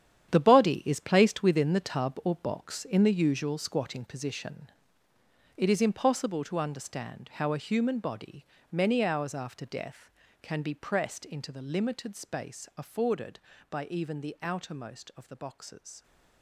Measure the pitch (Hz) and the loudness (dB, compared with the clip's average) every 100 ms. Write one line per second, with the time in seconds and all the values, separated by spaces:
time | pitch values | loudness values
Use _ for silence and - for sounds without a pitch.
0 | _ _ _ 165 147 262 202 139 - 143 | _ _ _ 6 10 10 8 0 -2 -4
1 | - 190 220 - 196 156 143 190 - 143 | 4 6 6 6 4 4 4 2 0 -2
2 | 131 - 180 170 - - - - 269 190 | -2 -2 -4 -2 -4 -6 -8 -12 0 6
3 | 208 185 156 135 147 151 - 156 120 131 | 6 6 2 2 -2 -4 -2 -2 -4 -8
4 | 120 131 139 - - - 147 _ _ _ | -10 -6 -6 -6 -10 -12 -20 _ _ _
5 | _ _ _ _ _ - 190 202 220 - | _ _ _ _ _ -2 0 4 2 4
6 | 262 247 233 165 143 175 151 139 - 135 | 2 2 -2 -4 -4 -4 -4 -6 -10 -10
7 | 117 - 131 - 151 151 - 226 233 254 | -10 -14 -18 -4 -2 -2 0 0 0 -2
8 | 160 107 - 143 _ _ _ 170 196 240 | -6 -8 -12 -18 _ _ _ 0 2 2
9 | 202 151 143 143 127 - 127 - 131 - | 2 0 -2 -6 -8 -10 -10 -8 -8 -14
10 | - _ _ _ - 156 147 147 - 196 | -20 _ _ _ -6 -4 -4 -6 -2 0
11 | - - - 147 - 135 135 170 226 247 | -2 -8 -12 -10 -10 -12 -4 -2 -2 -4
12 | 226 202 - 147 120 - - - - - | -10 -14 -8 -8 -8 -14 -16 -14 -10 -2
13 | 240 180 117 - _ - _ 151 147 175 | 0 0 -6 -14 _ -20 _ -8 -4 -6
14 | 156 151 147 - 170 185 - 151 117 127 | -4 -6 -8 -8 -6 -6 -8 -12 -12 -14
15 | - - - 131 139 _ - - - - | -18 -20 -18 -12 -12 _ -20 -18 -20 -20
16 | _ _ _ _ | _ _ _ _